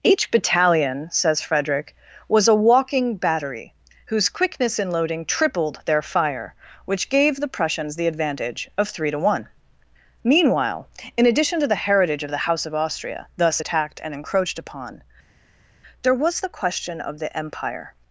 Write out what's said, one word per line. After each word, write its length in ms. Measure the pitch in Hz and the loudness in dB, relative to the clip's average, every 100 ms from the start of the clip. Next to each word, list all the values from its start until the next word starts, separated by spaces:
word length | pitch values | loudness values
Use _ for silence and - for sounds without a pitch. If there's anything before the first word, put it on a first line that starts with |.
"Each 280 | 202 392 - | 4 4 4
battalion," 800 | 226 - 175 180 165 139 135 160 | 0 2 4 4 4 2 -2 -4
says 320 | - 165 156 | 0 2 0
Frederick, 520 | - 151 143 143 - _ - - - | 0 -2 0 -4 -4 _ -20 -20 0
"was 200 | 214 208 | 2 4
a 80 | |
walking 640 | 214 220 247 269 269 247 202 | 6 6 6 4 0 0 0
battery, 580 | 175 160 143 117 - _ _ _ - | 0 0 -4 -10 -14 _ _ _ -4
whose 220 | 220 - | -2 -2
quickness 500 | - 359 - 240 226 | -2 -4 0 -2 -2
in 100 | 190 | -2
loading 360 | 170 160 165 | -2 -2 -4
tripled 540 | 160 - 311 180 156 - | -4 0 0 0 -2 -2
their 160 | - 151 | 0 0
fire, 540 | - 180 156 127 107 _ - - | 2 0 0 -4 -10 _ -20 -18
which 220 | - 190 - | -4 -4 0
gave 320 | 277 294 277 | 2 2 0
the 80 | 285 | -6
Prussians 500 | - 160 - 151 156 | -2 -2 -2 -6 -2
the 100 | 170 | -2
advantage 600 | 156 156 139 120 120 - - | 0 -4 -2 -6 -6 -8 -4
of 100 | 208 | -4
three 220 | - 151 | -2 -4
to 80 | 143 | 0
one." 280 | 185 147 101 _ _ _ _ _ _ _ | 0 0 -6 _ _ _ _ _ _ _
Meanwhile, 680 | 226 311 311 151 120 80 - - - | 2 4 4 2 0 -4 -12 -20 -8
in 120 | - 240 | 2 4
addition 320 | 226 302 330 | 4 0 0
to 80 | 285 | 0
the 180 | 202 | 0
heritage 380 | - 202 175 147 | 4 4 4 0
of 80 | 143 | -4
the 140 | 147 | -4
house 200 | - 165 | 0 -2
of 80 | 156 | -2
Austria, 540 | 151 156 - - - - - | -2 -2 -4 -10 -10 -14 0
thus 240 | 170 - | 2 2
attacked 460 | 151 160 151 - | -2 -2 -2 -6
and 80 | 160 | -10
encroached 460 | 143 151 190 185 - | -8 -2 0 0 -6
upon, 440 | 151 143 123 101 - - _ _ _ _ _ _ - _ | -12 -12 -12 -14 -20 -20 _ _ _ _ _ _ -20 _
there 120 | 262 | 0
was 260 | 254 311 - | 2 0 -2
the 100 | 370 | -8
question 520 | - 180 - - 165 | -4 -4 -4 -8 -8
of 180 | - 151 | -8 -6
the 180 | 156 156 | -6 -6
Empire. 560 | 156 - 127 107 76 _ _ | -8 -6 -8 -8 -14 _ _